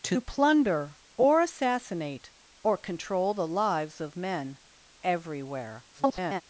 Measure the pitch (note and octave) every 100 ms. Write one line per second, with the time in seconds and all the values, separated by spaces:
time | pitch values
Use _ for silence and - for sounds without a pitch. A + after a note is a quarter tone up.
0 | - C4 - - C#4+ D4+ A#3 D#3 C#3+ -
1 | _ - C4 D#4+ E4+ - B3+ B3 - F3
2 | D3 C3+ - - _ _ A3 G3 - E3+
3 | - F#3+ F#3 G#3 D#3+ F3+ G#3+ E3 D#3 -
4 | D#3 F3 F3+ F3 C3+ C#3 _ - _ -
5 | F3+ F3 E3 D3 C3+ C#3 A2 A2 - -
6 | C#4 F#3 F3 F#3+